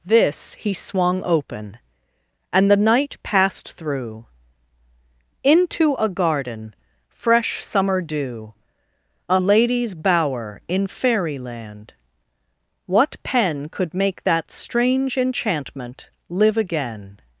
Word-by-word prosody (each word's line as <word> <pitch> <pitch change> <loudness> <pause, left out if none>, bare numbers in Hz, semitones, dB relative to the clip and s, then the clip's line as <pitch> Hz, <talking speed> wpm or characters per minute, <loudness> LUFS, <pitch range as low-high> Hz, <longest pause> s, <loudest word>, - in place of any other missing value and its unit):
This 215 -7 +3
he 205 -2 -3
swung 185 0 -1
open; 115 - -3 0.7
and 190 +1 +4
the 205 - +8
knight 230 +7 +2
passed 195 -1 +1
through 125 -8 -6 1.2
Into 320 0 +4
a 220 -3 0
garden, 135 - -3 0.3
fresh 230 - +1
summer 190 -2 +1
dew! 130 -9 -6 0.8
A 185 +1 +4
lady's 225 +3 +2
bower 145 - -1
in 190 +3 0
Fairyland! 125 - -3 0.9
What 215 +10 +2
pen 160 - 0
Could 180 -1 -4
make 195 0 -1
that 165 -1 0
strange 255 +2 0
enchantment 155 - -3 0.2
live 210 +5 +2
again? 120 - -4
180 Hz, 100 wpm, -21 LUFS, 135-220 Hz, 1.2 s, the